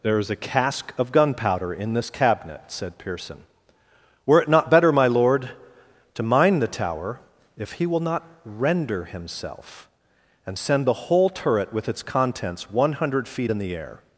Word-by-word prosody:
"There 110 -1 +2
is 105 -2 -2
a - - -2
cask - - -2
of 125 0 -2
gunpowder 115 - +2
in 105 +4 -5
this 120 0 -2
cabinet," - - 0
said - - -9
Pearson; - - -10 0.8
"were - - +7
it - - -6
not 160 0 +4
better, 165 0 +8
my 135 -3 +5
lord, 125 +2 +2 0.6
to 115 - -4
mine 150 - +5
the 115 - +1
tower, - - -6 0.4
if 105 -1 -9
he 170 - -2
will 170 -1 0
not 165 0 -3 0.2
render 115 - -2
himself, 85 0 -12 0.6
and 95 0 -9
send 140 +6 0
the 125 - +4
whole 180 +9 +2
turret 110 - -1
with 110 -1 -5
its - - -4
contents 120 -10 -3
one 140 +8 +2
hundred 140 -4 -2
feet 120 -3 -4
in 110 -2 -1
the 95 -3 -6
air?" 80 - -12
125 Hz, 175 wpm, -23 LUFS, 105-150 Hz, 0.8 s, better